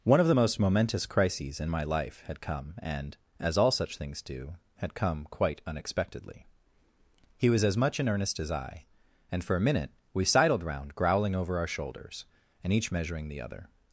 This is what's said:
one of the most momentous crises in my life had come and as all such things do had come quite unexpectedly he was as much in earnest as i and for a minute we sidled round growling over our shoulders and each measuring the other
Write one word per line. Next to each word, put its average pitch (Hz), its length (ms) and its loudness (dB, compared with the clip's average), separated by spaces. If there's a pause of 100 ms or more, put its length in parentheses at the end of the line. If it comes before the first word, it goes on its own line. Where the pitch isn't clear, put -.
one 131 160 6
of 175 60 6
the 160 100 6
most 117 280 4
momentous 104 440 2
crises 73 540 0
in 78 100 -2
my 80 140 0
life 76 440 -4
had 78 120 -8
come 73 420 -8
and 71 360 -6 (200)
as 82 200 0
all 113 140 6
such - 260 -4
things 71 240 -8
do 69 340 -10 (220)
had - 180 -6
come 80 340 -2
quite 80 380 -2
unexpectedly - 800 -8 (920)
he 120 120 4
was 110 160 6
as 98 100 4
much 127 240 0
in 135 80 0
earnest 101 320 -2
as 78 100 -4
i 69 360 -6 (440)
and 90 140 -4
for 92 140 0
a 90 40 2
minute 113 280 2 (240)
we 92 100 0
sidled 151 400 4
round 71 320 -8
growling 95 400 2
over 90 220 -2
our 85 100 -2
shoulders 64 560 -10 (400)
and 90 80 -2
each 110 220 0
measuring 82 340 -4
the 71 140 -8
other 57 260 -12 (260)